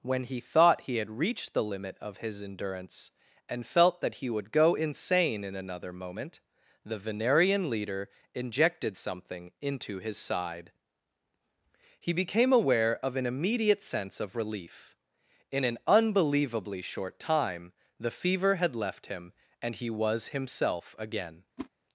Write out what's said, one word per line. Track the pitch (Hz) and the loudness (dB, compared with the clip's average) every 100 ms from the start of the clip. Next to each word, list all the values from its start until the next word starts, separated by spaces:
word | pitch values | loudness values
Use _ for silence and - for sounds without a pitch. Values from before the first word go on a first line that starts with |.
When | 127 127 | 0 -2
he | 123 127 | 0 -6
thought | - 156 170 - | 2 8 8 6
he | - | 0
had | 117 107 110 | -2 -2 -2
reached | 185 240 - | -2 -2 -2
the | 131 | 0
limit | 107 98 98 - | 0 -2 -6 -8
of | 107 101 | -10 -6
his | 113 101 | -8 -6
endurance, | 101 95 98 92 92 - - _ _ _ - | -10 -6 -4 -4 -8 -10 -10 _ _ _ -8
and | 123 | -8
felt | 120 175 180 - | 0 6 6 4
that | 127 | -6
he | - 127 | -4 -4
would | 107 98 | -4 0
go | 151 160 | 4 6
insane | 175 156 143 - 180 165 107 | 4 -2 -4 0 2 2 -2
in | 98 | -4
another | 98 95 90 90 | -6 -6 -6 -8
moment, | 90 92 98 151 - _ _ _ _ | -8 -8 -6 -8 -12 _ _ _ _
the | 107 107 | -8 -6
Venerian | 107 107 117 147 190 202 170 | -4 -2 2 4 4 2 0
leader | 113 101 98 98 _ _ | -2 -2 -6 -8 _ _
injected | 123 123 117 165 - 113 | -8 -4 2 2 2 -4
something | 95 104 92 _ 90 87 _ | -2 -6 -6 _ -12 -12 _
into | 143 139 - 98 | -4 -4 -6 -6
his | 107 104 | -4 -4
side. | - 92 87 85 85 _ _ _ _ _ _ _ _ _ _ _ _ _ | -2 -2 -4 -8 -14 _ _ _ _ _ _ _ _ _ _ _ _ _
He | - | -2
became | 165 185 208 254 | -2 0 2 6
aware | 254 147 117 113 117 | 6 6 4 4 2
of | 135 131 | -2 0
an | 123 | -2
immediate | 131 180 233 214 202 | 0 0 2 2 2
sense | - 117 98 - | 0 -4 -4 -6
of | 104 117 | -6 -4
relief; | 107 107 85 - - _ _ _ _ _ _ | -4 -4 -8 -18 -20 _ _ _ _ _ _
in | 139 | -2
an | 127 117 | 0 -2
unbelievably | - 208 226 196 151 143 139 113 98 95 | 4 6 6 4 4 2 0 -2 -4 -6
short | - - 95 _ | -6 -6 -6 _
time | - 160 113 87 87 _ _ _ | 0 0 0 -4 -12 _ _ _
the | 113 | -6
fever | - 180 185 196 | -2 0 2 2
had | 185 175 120 | 2 0 0
left | 98 - - | -4 -6 -8
him | 95 87 _ _ _ | -8 -10 _ _ _
and | 123 | -8
he | 110 120 | -4 -4
was | 107 110 113 - | 0 0 0 -2
himself | 143 135 - 127 87 - - | -6 -4 -2 0 -2 -8 -12
again. | 110 104 87 82 _ - - _ _ | -6 -6 -6 -14 _ -14 -14 _ _